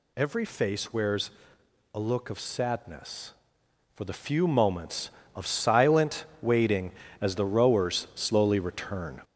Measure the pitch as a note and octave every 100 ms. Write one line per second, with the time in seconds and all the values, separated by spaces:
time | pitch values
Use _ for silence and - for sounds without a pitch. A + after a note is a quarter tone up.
0 | _ - D3 A#3 A3+ - G#2+ G2+ - A2+
1 | G#2 G2+ - - - _ _ _ _ G#2
2 | G#2+ A#2+ - - - - B2 A#2 - D2+
3 | - - - _ _ _ _ _ _ -
4 | G2 - - D3+ F3+ C3 G#2 F2 E2+ -
5 | - - - - - - - A2+ C#3 D#3+
6 | D#3 - - - A2+ A#2 A2 G2+ F#2 -
7 | - - G2+ F#2+ G2 A2 B2 A2 F2+ -
8 | - - - A2 G#2 G2+ F2+ - - G2
9 | E2 B1+ -